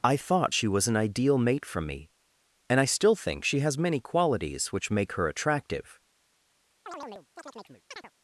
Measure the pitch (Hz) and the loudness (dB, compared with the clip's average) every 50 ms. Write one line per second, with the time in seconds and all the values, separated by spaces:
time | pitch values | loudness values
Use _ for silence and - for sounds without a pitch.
0 | - 123 139 143 - - 185 185 143 - - - 120 107 95 101 95 120 113 107 | 4 4 2 2 2 2 2 2 2 2 0 0 0 2 2 2 2 2 2 2
1 | 110 107 101 120 127 139 143 127 117 120 131 147 - - - 92 80 76 69 69 | 2 0 0 0 2 4 4 4 4 2 0 0 -4 -6 -6 -6 -4 -4 -8 -10
2 | 76 _ _ _ _ _ _ _ _ _ _ _ _ _ 123 131 135 131 - - | -12 _ _ _ _ _ _ _ _ _ _ _ _ _ 2 2 2 2 0 4
3 | - 214 220 - - - 73 71 - - - 139 139 156 139 139 170 175 160 131 | 4 4 4 4 0 -6 -6 -2 -2 -2 0 2 0 0 0 0 0 0 0 -2
4 | - - - 170 175 160 123 92 92 73 69 71 - - - 95 - - 107 104 | -4 -2 0 2 2 2 2 0 -2 -4 -4 -6 -6 -4 -4 -4 -2 0 0 0
5 | 101 - - - 87 78 - - - 151 151 143 - - - 69 - - - _ | 0 0 -2 -2 -2 -2 -2 -2 -2 -2 -2 -2 -4 -6 -8 -8 -8 -12 -20 _
6 | _ _ _ _ _ _ _ _ _ _ _ _ _ _ _ _ _ 381 349 320 | _ _ _ _ _ _ _ _ _ _ _ _ _ _ _ _ _ -16 -14 -14
7 | 285 254 208 185 147 _ _ - - 294 - 226 190 _ 131 95 _ _ 523 427 | -14 -14 -14 -16 -20 _ _ -20 -20 -18 -20 -20 -20 _ -20 -20 _ _ -20 -20
8 | - 165 _ _ | -20 -20 _ _